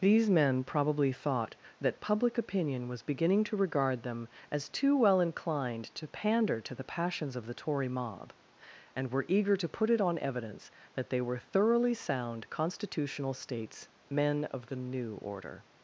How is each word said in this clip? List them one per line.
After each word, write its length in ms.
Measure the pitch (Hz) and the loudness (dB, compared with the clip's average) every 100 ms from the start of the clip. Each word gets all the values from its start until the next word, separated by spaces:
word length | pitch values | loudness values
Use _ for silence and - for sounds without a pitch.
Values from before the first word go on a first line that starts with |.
These 300 | 190 220 220 | 6 6 6
men 320 | 175 143 127 | 6 6 2
probably 480 | 131 156 143 147 139 | 0 0 2 2 2
thought 440 | 127 151 131 110 - - - | 2 0 0 -2 -8 -20 -2
that 200 | 135 - | -2 0
public 400 | - 214 240 233 | -2 2 2 0
opinion 480 | 220 190 156 127 123 | -2 0 0 -2 -4
was 160 | 123 | -4
beginning 400 | - 139 165 202 | -4 0 4 4
to 120 | 214 | 2
regard 460 | 202 190 147 135 127 | 0 2 2 2 0
them 260 | 123 117 117 - - | -4 -6 -8 -14 -6
as 180 | 147 - | -6 -4
too 300 | - 277 285 | 0 2 4
well 220 | 214 185 | 6 6
inclined 640 | 170 - - 151 127 113 110 | 2 -2 -4 -2 -2 -4 -8
to 140 | - 156 | -12 -12
pander 520 | - 214 226 208 113 | -4 0 2 2 0
to 140 | - | -4
the 100 | 135 | -10
passions 520 | - - 175 - 147 | -6 -4 -4 -2 -4
of 100 | 123 | -4
the 80 | 110 | -6
Tory 340 | 117 - 143 127 | -6 -2 0 0
mob, 460 | 127 120 98 - - _ _ - - - | -2 -4 -8 -14 -18 _ _ -20 -20 -10
and 160 | 127 131 | -6 -2
were 140 | 131 - | -2 2
eager 280 | 196 202 | 2 4
to 140 | 196 165 | 0 0
put 220 | - 220 | 0 2
it 100 | 226 | 4
on 160 | 185 170 | 2 2
evidence 540 | 139 123 113 98 - - - | -2 -2 -6 -10 -16 -20 -10
that 160 | - 127 | -6 -2
they 100 | 127 | -2
were 160 | 120 123 | 0 -4
thoroughly 560 | - 190 220 240 240 | 0 2 4 4 2
sound 560 | 233 - 135 120 117 - | 0 -2 -2 -2 -6 -8
constitutional 840 | - 160 - - - 143 - 135 | -2 -2 -2 -6 -2 -4 -4 -4
states 540 | 127 - 117 110 - - _ _ | -6 -6 -6 -6 -12 -20 _ _
men 360 | 143 147 147 | 0 2 0
of 200 | 147 123 | -2 -6
the 100 | 117 | -6
new 440 | 127 127 131 117 104 | -6 -4 -4 -4 -6
order. 460 | - 98 82 - - _ | -6 -6 -8 -14 -18 _